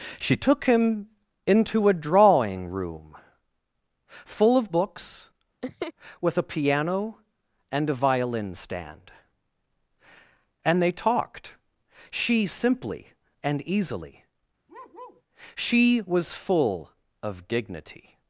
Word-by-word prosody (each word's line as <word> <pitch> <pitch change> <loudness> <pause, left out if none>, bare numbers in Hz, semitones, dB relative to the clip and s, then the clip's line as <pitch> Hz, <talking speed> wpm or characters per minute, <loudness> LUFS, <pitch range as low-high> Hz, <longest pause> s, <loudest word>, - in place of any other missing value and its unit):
She - - +2
took 285 +1 +2
him 225 -4 +2 0.4
into 215 +1 +4
a 200 - +7
drawing 150 - +5
room, 85 -5 -9 1.1
full 230 +4 +4
of 230 -6 -1
books, 175 +4 -4 0.9
with 170 0 -1
a 175 - +2
piano 170 +9 -1 0.5
and 145 +3 -2
a 150 - +1
violin 125 -7 -1
stand. 85 -4 -12 1.5
And 165 +3 +3
they 175 +1 +3
talked, 220 +6 -3 0.6
she 230 -3 +1
simply 240 +7 -3 0.3
and 145 -1 -2
easily. 185 +3 -5 1.3
She 240 0 +4
was 180 -4 -2
full 100 - -1 0.3
of 95 -4 -9
dignity. 100 -9 -8
170 Hz, 95 wpm, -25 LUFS, -, 1.5 s, a